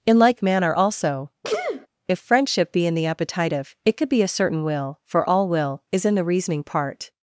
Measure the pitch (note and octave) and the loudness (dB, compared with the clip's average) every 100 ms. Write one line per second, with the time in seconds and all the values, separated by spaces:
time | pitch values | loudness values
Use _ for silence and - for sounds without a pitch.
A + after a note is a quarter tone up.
0 | - A3+ A#3 A#3+ F#3+ F#3+ F3 D#3 G3 G#3 | 4 6 4 4 0 2 0 2 0 0
1 | D#3+ C#3 C#3+ _ - F5 F5 D4+ - _ | -4 -4 -10 _ -6 -4 -4 -8 -14 _
2 | - F3+ - B3 C#4 - E3+ F3+ E3+ E3 | -6 -6 2 2 2 -2 -2 0 0 0
3 | D#3+ D#3+ E3 - E3 C#3+ C3+ _ - - | -2 -4 -6 -4 -4 -4 -8 _ -4 -2
4 | D4 B3 F#3+ - F#3 D#3+ D#3 D3 C#3 C#3+ | 0 2 0 0 -2 0 -2 -4 -4 -10
5 | _ E3+ - F#3 F#3+ E3+ C#3+ C3+ _ F#3+ | _ 0 2 0 2 0 -2 -6 _ -2
6 | G#3 G3+ E3+ F3+ F#3 D3+ - D#3+ C#3 - | 2 2 2 0 0 -4 -2 -4 -4 -8
7 | - _ | -20 _